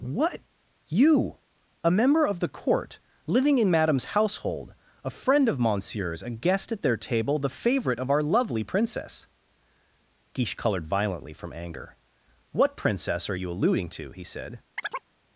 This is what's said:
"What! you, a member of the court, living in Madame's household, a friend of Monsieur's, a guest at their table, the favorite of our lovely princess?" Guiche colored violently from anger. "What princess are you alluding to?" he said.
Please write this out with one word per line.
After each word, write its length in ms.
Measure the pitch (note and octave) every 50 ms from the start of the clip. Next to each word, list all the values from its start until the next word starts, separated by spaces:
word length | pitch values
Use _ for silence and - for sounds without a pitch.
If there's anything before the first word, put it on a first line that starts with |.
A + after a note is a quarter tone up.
"What! 400 | B2 B2+ C#3 G#3 D4+ F4 - - _ _ _ _ _ _ _ _ _
you, 500 | _ D3+ F#3+ C4+ D#4+ D#4+ A#3 A2+ D#2+ - _ _ _ _ _ _ _ _ _ -
a 80 | E3+
member 340 | F3+ G3+ A#3 C4+ D4 D#4+ D#4
of 140 | G#3+ G3 F3
the 80 | G3
court, 500 | - - - - C4+ G3 G#2+ - - - - _ _ _ _ _
living 320 | - F3+ B3+ C4 D4 C#4+ B3+
in 100 | A3 F#3+
Madame's 480 | E3+ D#3+ D#3+ D#3+ C#3+ C3 - - -
household, 560 | G#3 A3 G#3 - - - G2 E2 D2 B1+ A#1 - _ _ _ _ _ -
a 80 | C3
friend 360 | - - - B3+ C#4 D4 C#4
of 120 | A#3+ D#3 B2
Monsieur's, 640 | A#2+ A2+ G#2 G2+ - - - G#2+ F#2 F2 E2 E2 -
a 80 | B2
guest 400 | A#2 A2+ - E3+ F#3+ G3 - -
at 100 | A#3 G#3
their 160 | - C#3 A#2
table, 400 | G#2+ - - B2+ A2+ A2 C3 D3
the 160 | D3+ C3+ C3 -
favorite 460 | - - A#3 C4+ C#4 G3 C#3 A#2+ A#2
of 100 | B2+ B2
our 140 | C#3+ D3+ D3+
lovely 400 | D3 F3 A#3 B3+ F#3+ B2 A2 G#2+
princess?" 640 | - - G3 A#3 A3+ - - - - - - - _ _ _ _ _ _ _ _ _ _ _ _ _ _ _ _ _ _ _ _ _ _
Guiche 220 | C3 B2 - -
colored 320 | - - A#2 G2+ F2+ D#2+
violently 460 | D#2+ F#2+ G2 G#2 G#2 F2+ C#2+ B1+ D2+ D2+
from 200 | - - E2+ C2+
anger. 440 | D#2+ F2 E2+ D#2+ C2 A#1+ - - _ _ _ _ _ _ _ _ _ _ _
"What 260 | - E3+ C4+ C#4 -
princess 520 | - - B2+ G2+ F#2 - - F2 F2 - -
are 60 | G2
you 180 | F#2 F#2 F2
alluding 380 | F2 F#2 B2+ G3 F#3+ A2+ F2+ E2
to?" 240 | - - D#2 C2+ -
he 100 | F#2 F2
said. 380 | - - C#2+ C2 D2+ B2 A#2 _ _ _ - - D#4+ - C5+ _ _ _ _ _ _ _